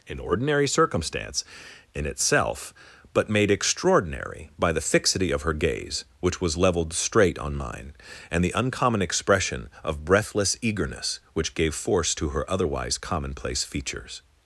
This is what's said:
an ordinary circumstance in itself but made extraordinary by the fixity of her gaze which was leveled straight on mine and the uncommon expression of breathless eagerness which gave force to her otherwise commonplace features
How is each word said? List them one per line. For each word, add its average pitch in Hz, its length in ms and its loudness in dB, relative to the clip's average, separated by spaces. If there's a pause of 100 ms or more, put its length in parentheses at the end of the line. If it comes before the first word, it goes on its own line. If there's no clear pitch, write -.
an 71 120 -8
ordinary 135 480 2
circumstance 80 760 0 (500)
in 73 120 -4
itself - 680 0 (400)
but 104 160 4
made 104 220 4
extraordinary 95 1040 0
by 87 140 4
the 78 100 0
fixity - 500 2
of 73 100 0
her 80 120 0
gaze 64 520 -2 (140)
which 87 200 0
was 85 180 0
leveled 85 360 2
straight - 440 4
on 71 180 -4
mine 67 380 -8 (360)
and 85 140 2
the 90 120 2
uncommon 120 460 2
expression 87 680 0 (140)
of 76 220 -4
breathless 98 560 2
eagerness 90 580 -4 (140)
which - 220 -4
gave 80 200 0
force 98 400 0
to 78 140 -4
her 73 200 -4
otherwise 69 480 -2
commonplace 69 680 -6
features - 580 -8 (240)